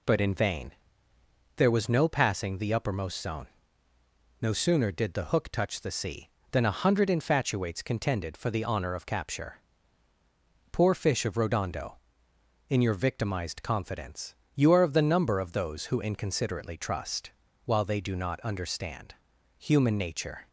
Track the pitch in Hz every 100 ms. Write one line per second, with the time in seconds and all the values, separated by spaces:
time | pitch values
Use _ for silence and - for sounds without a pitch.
0 | - 110 101 95 107 80 67 _ _ _
1 | _ _ _ _ _ - 131 117 104 120
2 | 160 - 120 98 98 95 104 113 - 98
3 | 95 - 95 78 - _ _ _ _ _
4 | _ _ _ _ 113 104 - 170 107 92
5 | 107 101 87 165 - - 101 - 98 -
6 | 92 76 - _ _ 131 113 - 185 202
7 | 190 170 - 143 - 101 87 - - 117
8 | - 120 82 - 123 110 110 107 90 90
9 | - 101 80 - - - _ _ _ _
10 | _ _ _ _ _ _ _ - 180 185
11 | 160 123 117 113 110 107 95 82 - -
12 | _ _ _ _ _ _ _ 131 120 98
13 | 131 - 104 92 85 - - 110 90 -
14 | 69 - - _ _ - 147 180 175 147
15 | 151 175 143 98 90 101 82 78 - 123
16 | 101 104 101 - 113 85 - 82 - 85
17 | - - - _ _ _ - 110 98 104
18 | 98 90 90 82 117 98 87 - 90 -
19 | - - _ _ _ _ - 147 123 104
20 | 90 - - 78 -